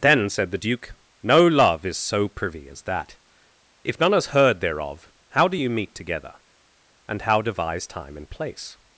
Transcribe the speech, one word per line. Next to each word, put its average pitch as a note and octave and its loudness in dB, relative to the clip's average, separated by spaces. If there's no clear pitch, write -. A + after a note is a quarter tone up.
Then B2+ 4
said F#2+ -2
the F#2+ -6
Duke, - -4
"No C#3+ 6
love G#2+ 4
is F2 -4
so G#2 -2
privy D#2+ -8
as C#2 -20
that. F2+ -6
If - -6
none F3 4
has F#3+ 0
heard C3 6
thereof, D2+ -6
how D#3+ 2
do F#3 -2
you C#3 -2
meet A2 -4
together, D#2+ -10
and G#2 -6
how A2 2
devise F2 -4
time D2 -14
and D2 -14
place?" - -12